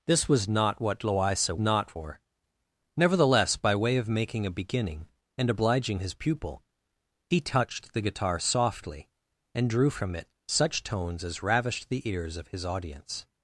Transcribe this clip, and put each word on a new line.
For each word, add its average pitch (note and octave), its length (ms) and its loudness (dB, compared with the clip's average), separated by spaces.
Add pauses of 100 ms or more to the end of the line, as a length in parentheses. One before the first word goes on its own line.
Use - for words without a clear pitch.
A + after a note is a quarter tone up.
This D#3+ 220 2
was A#2+ 200 4
not G#2+ 340 0
what G#2 220 -2
Loaysa G2 540 0
not G#2+ 340 0
for, D#2 340 -14 (760)
nevertheless, D3 600 4
by G#2 200 2
way A#2+ 220 2
of A2+ 100 0
making A2 380 0
a F#2+ 40 -2
beginning F2+ 580 -4 (300)
and B2 120 0
obliging A2 500 2
his F#2 140 -4
pupil, A2 500 -4 (640)
he F3+ 120 2
touched - 540 -2
the A2+ 80 -2
guitar F#2+ 380 -2
softly, G2 680 -2 (440)
and A#2+ 160 0
drew B2+ 200 4
from F#2 260 -4
it - 120 -8 (200)
such - 360 0
tones F2 400 -4
as E2+ 180 -8
ravished A#2 460 0
the B2+ 200 -4
ears E2+ 280 -4
of E2 120 -10
his F2+ 180 -8
audience. F2 600 -8 (180)